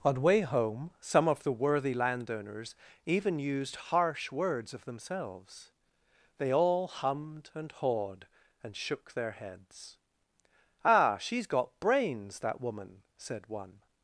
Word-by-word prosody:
On 140 -3 +3
way 185 +8 +7
home, 125 - -1
some 165 - +4
of 145 -3 +2
the 145 - +1
worthy 140 +2 +1
landowners 115 -3 -3 0.3
even 185 +1 +1
used 140 -1 -3
harsh 170 -2 0
words 135 - -2
of - - -13
themselves; 115 - -10 0.7
they 135 -2 0
all 180 +5 +4
hummed 150 +1 -5
and 155 -1 -9
hawed, 100 -9 -3 0.4
and - - -12
shook - - -6
their 115 -2 -3
heads. 95 -3 -15 0.9
'Ah, 100 - +7
she's 235 - -3
got 125 -9 -1
brains 195 - +1
that 110 +3 -4
woman!' 100 -5 -9
said - - -9
one. 100 -2 -11
135 Hz, 135 wpm, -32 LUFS, 110-155 Hz, 0.9 s, way